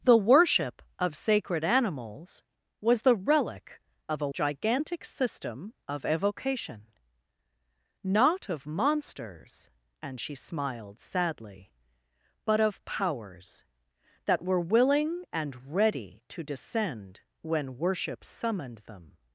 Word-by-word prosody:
The 245 -2 +9
worship 260 - +6 0.2
of 180 -4 -1
sacred 200 -3 +2
animals 165 - -1 0.4
was 235 +2 +3
the 255 -2 +7
relic 295 +10 0 0.3
of 155 -1 -2
a 145 - 0
gigantic 220 - -1
system 215 - -4
of 145 -1 -5
evocation 200 - -2 1.2
not 245 - +3
of 155 -7 -5
monsters," 155 - -3 0.3
and 130 -2 -8
she 145 +6 -3
smiled 130 -8 -5
sadly, 110 - -4 0.7
"but 215 0 +3
of 215 -2 +1
Powers 105 - -5 0.6
that - - +2
were 185 0 +2
willing 285 - +3
and 140 -3 -5
ready 215 +3 0
to 165 - -8
descend 140 - -3 0.2
when 150 -6 -3
worship 180 +4 -1
summoned 175 - -3
them." 90 -8 -17
170 Hz, 110 wpm, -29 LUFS, -, 1.2 s, The